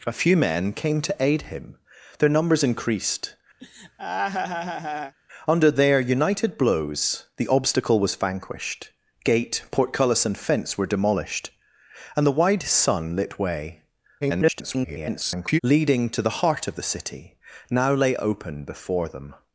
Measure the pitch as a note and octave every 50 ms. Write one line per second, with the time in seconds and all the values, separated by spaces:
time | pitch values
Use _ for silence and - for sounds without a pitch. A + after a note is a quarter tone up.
0 | - A#2+ A2+ - - E3+ F#3 F3 C3 F2 D#2+ E2+ F#2 G2+ - - - D#3 D3+ D3+
1 | D3 - - - C3 C#3+ D3+ D3+ - - - - - - - _ _ _ - -
2 | - - - _ D3+ D3 D3 D#3 E3 E3+ D#3+ D3 D3 B2+ A#2 - - A#2+ A2+ F#2
3 | - - - - - - - _ _ _ _ _ B3+ - - - G3 - _ _
4 | G3+ F3 F3+ F#3+ G3 G3 F#3+ F#3+ F3+ F3+ F3+ E3+ E3+ F3+ E3 D#3 E3 D3+ D3+ D3+
5 | D3 C#3 _ _ _ _ - - - - E3 E3+ D#3+ D3+ C3 C3 C#3 C#3 C#3 C3+
6 | B2+ A#2+ B2+ C3 D3 F3+ G3+ - - G#3 - - C3 A2+ F#2 D#2+ D2+ D2+ D2+ -
7 | - - - - - _ _ - A#2+ - C3 C3+ C3 - - C#3+ - - A#2 G#2+
8 | G2 F#2 - - G2 F#2 F#2 F#2+ - - - - - - - - - - _ _
9 | _ _ _ _ _ - A#2 A#2 A#2 - - - - - - - B2+ - - -
10 | C3+ B2 A#2 - - A2 G2 - - - D#3 A2 - - - - G2 F2 G#2 G2
11 | G2+ G#2 G#2 F2+ E2+ - - - - - _ _ _ _ _ _ _ _ - -
12 | - - - D3+ D3 C#3+ C3 D3 E3+ F#3+ G3+ G3 - - - - - - A2 E2+
13 | D#2+ E2 E2+ F#2 G2+ - - - G2 F2+ E2+ D2+ D2+ D#2 D#2+ _ _ _ _ _
14 | _ _ _ _ D3 C#3 E3 F3+ G#3+ A#3+ - - B3+ - - C3 C3 - D2 -
15 | D#2 - G#2+ - - - - F2+ F2 - D#3 D#3+ - B2 C#3+ D#3 D#3+ C#3+ C3+ B2
16 | A#2+ A2+ - - G2 A2+ - - - E3+ D3+ - - G2+ E2 F2 - - - F2+
17 | - - D2 C2+ D#2+ E2+ _ _ _ - - - - _ B2 B2+ C3 C3+ C#3 C3+
18 | C3+ C3 B2+ - - G#2+ G#2+ - - F2+ D2 D2 C#2+ C#2+ D2+ - - - F#2 F2+
19 | E2+ D#2 - C2 C#2 C#2+ - - _ _